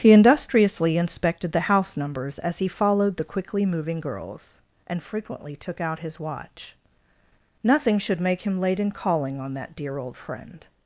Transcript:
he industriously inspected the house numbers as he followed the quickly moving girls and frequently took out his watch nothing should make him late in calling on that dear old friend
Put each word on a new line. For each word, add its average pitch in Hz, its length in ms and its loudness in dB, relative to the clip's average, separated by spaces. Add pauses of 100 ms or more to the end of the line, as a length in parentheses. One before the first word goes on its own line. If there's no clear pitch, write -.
he 220 120 10
industriously 214 840 6
inspected - 540 -2
the 160 160 -2
house 196 280 2
numbers 143 440 -6
as 170 180 -4
he 190 100 -2
followed 202 500 0
the 160 60 -4
quickly 202 440 -2
moving 165 320 -4
girls 110 580 -10 (300)
and 175 120 -4
frequently - 560 -10
took - 240 -10
out 160 200 -4
his 160 200 -10
watch - 560 -12 (880)
nothing 226 360 2
should 190 200 -2
make 180 220 0
him 190 180 -2
late 185 200 0
in 208 100 -2
calling 147 500 -2
on 135 140 -8
that 135 220 -8
dear 143 240 -6
old 123 180 -10
friend 131 480 -14 (200)